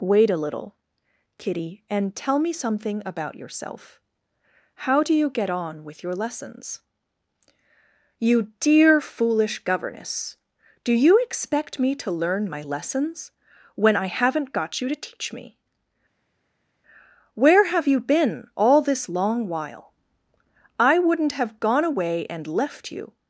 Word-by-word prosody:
"Wait 205 +3 +5
a 180 - 0
little, 150 +6 -7 0.6
Kitty, 180 +1 -7
and 200 -1 -3
tell 275 +1 0
me 330 +3 0
something 215 -8 -4
about 190 - -7
yourself. - - -12 0.7
How 285 +1 +2
do 320 - +1
you 305 -1 +3
get 225 -8 -3
on 165 -4 -6
with 150 0 -16
your 180 0 -5
lessons?" 225 +5 -8 1.4
"You 230 -2 +2
dear 310 +1 +7
foolish 225 -5 -1
governess, 185 0 -4 0.5
do 240 - 0
you 300 - +7
expect 315 -13 -3
me 260 0 +1
to 240 - -7
learn 180 +4 -2
my 150 -2 -8
lessons, 265 - -5 0.4
when 215 0 +4
I 190 - -1
haven't 260 +8 0
got 160 +1 -3
you 255 - -3
to 295 - -2
teach 470 +11 -9
me? - - -15 1.8
Where 315 - +7
have 345 -5 0
you 275 -1 +5
been 250 -2 0
all 265 +9 +6
this 275 -5 -1
long 205 +6 -1
while? 160 -3 -8 0.8
I - - +6
wouldn't 335 -4 +2
have 245 -6 -4
gone 240 +9 +2
away 170 - -2
and 160 -2 -9
left 265 - -4
you! - - -11
230 Hz, 140 wpm, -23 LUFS, 190-295 Hz, 1.8 s, dear